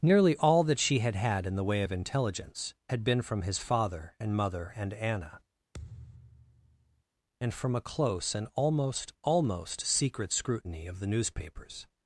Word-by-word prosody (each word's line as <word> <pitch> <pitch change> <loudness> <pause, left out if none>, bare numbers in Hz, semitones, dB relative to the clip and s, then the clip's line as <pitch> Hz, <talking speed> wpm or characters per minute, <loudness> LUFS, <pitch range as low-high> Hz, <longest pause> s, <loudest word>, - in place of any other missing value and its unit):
Nearly 180 -1 +8
all 160 +2 +7
that 150 -5 +2
she 135 +1 +5
had 115 -2 0
had 95 -2 0
in 95 0 -3
the 95 - -1
way 100 +1 +1
of 100 0 -2
intelligence 100 +2 -3
had 125 -4 -3
been 125 0 +3
from 110 -3 -4
his 95 +1 -1
father 90 -9 -2
and 110 -2 -3
mother 95 -2 -2
and 100 -1 -5
Anna, 105 -6 -4 2.0
and 120 -2 -2
from 125 -2 -1
a - - -1
close 115 - -1
and 105 +2 -4
almost 140 -3 0
almost 140 - +1
secret 115 -9 +1
scrutiny 90 - -2
of 90 +1 -11
the 100 - -6
newspapers. 105 -3 -4
110 Hz, 160 wpm, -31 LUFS, 95-130 Hz, 2.0 s, Nearly